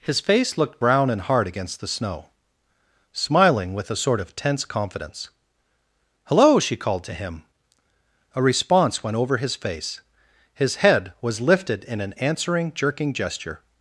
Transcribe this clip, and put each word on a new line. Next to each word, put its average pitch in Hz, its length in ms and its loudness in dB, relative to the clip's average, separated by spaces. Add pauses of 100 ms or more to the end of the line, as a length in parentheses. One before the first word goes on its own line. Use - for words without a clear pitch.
His - 180 -2
face 240 380 0
looked - 240 -2
brown 131 300 4
and 104 120 -2
hard 120 240 0
against 90 360 -8
the 101 60 -10
snow, 90 420 -6 (840)
smiling 143 640 2
with 104 180 -6
a 107 60 -4
sort 117 240 0
of - 120 -10
tense 143 300 -4
confidence. 92 680 -8 (960)
"Hello!" 254 340 6
she - 200 -2
called 95 260 -4
to 92 100 -12
him. 82 300 -10 (920)
A 131 80 -2
response 131 600 2
went 110 140 -4
over 127 200 0
his 120 180 -4
face, - 440 -8 (540)
his 135 220 0
head 110 360 4 (120)
was 113 180 -4
lifted 147 440 0
in 113 160 -6
an 98 140 -6
answering, 165 600 -2
jerking 143 400 -2
gesture. 87 480 -6 (180)